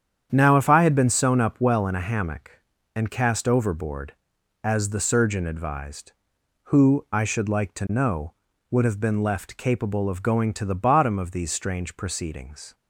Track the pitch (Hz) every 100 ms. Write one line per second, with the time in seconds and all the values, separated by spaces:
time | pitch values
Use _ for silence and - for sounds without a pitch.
0 | _ _ _ 131 139 139 131 151 170 135
1 | 127 - 131 127 110 - 123 113 98 92
2 | 90 113 87 71 - _ _ _ _ 113
3 | 110 - 120 113 123 127 107 80 78 69
4 | 67 _ _ _ _ _ 110 110 101 104
5 | - 120 117 101 85 80 80 71 71 -
6 | - _ _ _ _ _ - 143 135 139
7 | _ 104 110 - 104 104 101 - 98 110
8 | 135 82 78 _ _ _ _ 123 120 101
9 | 113 104 104 95 - - 127 120 107 101
10 | 98 92 113 113 110 - 98 92 120 151
11 | 131 101 87 90 82 - 98 90 87 -
12 | 95 - 85 73 65 73 - _